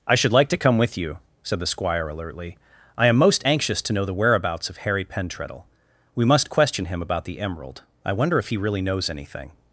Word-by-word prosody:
"I 120 - +6
should 125 -2 +3
like 140 +3 +6
to 175 - 0
come 130 -8 +4
with 120 -3 0
you," 80 -4 -6 0.2
said - - -4
the - - -5
Squire 85 -1 -2
alertly. 80 +3 -11 0.4
"I 115 - +4
am 120 0 +6
most 195 +8 +5
anxious 145 +3 +1
to 110 - -2
know 100 -1 -1
the 95 -1 -6
whereabouts 105 -6 +1
of - - -16
Harry 100 -2 -2
Pentreddle. 95 -2 -9 0.5
We 120 - +1
must 145 +3 +5
question 140 -11 +2
him 90 -1 -7
about 80 - -4
the 90 +2 -10
emerald. 80 -10 -8 0.2
I 95 - -2
wonder 150 - +1
if - - -3
he 115 - -3
really 100 -1 -3
knows 95 -1 -2
anything?" 75 -3 -12
100 Hz, 220 wpm, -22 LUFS, 85-120 Hz, 0.5 s, I